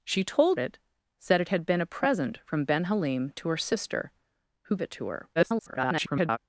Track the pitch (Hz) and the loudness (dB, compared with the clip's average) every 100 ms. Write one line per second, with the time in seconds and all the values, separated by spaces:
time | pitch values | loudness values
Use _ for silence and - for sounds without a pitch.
0 | - 190 185 - 330 359 127 - _ _ | -2 -2 2 4 4 4 -2 -8 _ _
1 | _ _ - 180 175 185 165 175 170 - | _ _ 2 4 4 0 2 0 0 0
2 | - 220 127 - - 151 139 151 175 214 | 0 2 -2 -6 -4 -2 0 0 0 0
3 | 151 131 135 - 165 160 - 226 - - | 0 -2 -4 -6 -4 -4 -2 -4 -2 -6
4 | - _ _ _ _ _ _ 196 165 - | -6 _ _ _ _ _ _ -4 -4 -6
5 | 98 82 - 165 - 226 - - 131 156 | -8 -8 -6 0 0 0 -4 -4 -2 -2
6 | - 165 165 117 | -2 -2 0 -2